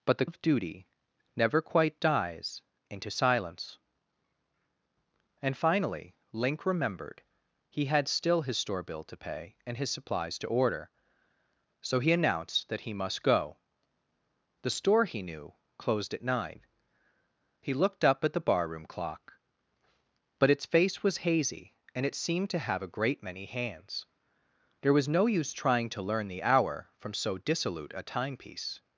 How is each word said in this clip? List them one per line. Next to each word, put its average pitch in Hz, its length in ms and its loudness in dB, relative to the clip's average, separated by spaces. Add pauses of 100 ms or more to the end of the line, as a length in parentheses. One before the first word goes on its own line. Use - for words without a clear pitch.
But 131 140 4
the 135 80 2
of - 180 -8
duty 95 440 0 (480)
never 117 280 2
quite 160 360 2
dies 95 640 -2 (300)
into 101 200 -8
silence. 110 680 0 (1600)
And 135 160 0
finally 123 580 0 (180)
Link 127 340 -2
remembered 120 560 -2 (480)
he 147 160 -2
had 143 200 2
still 170 360 0
his 123 160 -2
store 92 240 -2
bill 80 220 -8
to - 120 -14
pay 80 480 -10
and 117 140 -6
his 135 120 -4
supplies 87 500 -4
to - 80 -6
order. 113 420 0 (920)
So 127 200 -2
he 147 120 2
announced 117 560 0
that 110 140 -6
he 110 100 -8
must 95 300 -4
go. 90 340 2 (1040)
The 127 80 -2
store, 214 340 4
he 120 180 -6
knew, 80 300 -10 (240)
closed 107 380 0
at - 100 -8
nine. 117 360 -2 (1000)
He 139 140 -4
looked 170 300 0
up 135 200 6
at 151 80 0
the 175 80 -2
barroom 82 460 0
clock. - 480 -8 (1040)
But 135 120 6
its 139 160 2
face 175 360 2
was - 220 0
hazy 165 500 -2 (200)
and 127 100 -2
it 139 100 -2
seemed 180 360 -2
to 156 160 -4
have 95 160 -2
a 95 60 -8
great 110 340 -2
many 95 240 -10
hands. 104 580 -8 (800)
There 139 100 6
was 139 160 6
no 170 180 4
use 185 280 0
trying 120 360 2
to 104 120 -6
learn 107 260 -2
the 90 140 -6
hour 95 560 2
from 104 160 -10
so 95 240 -2
dissolute 90 560 -2
a 95 80 -8
timepiece. - 800 -8 (180)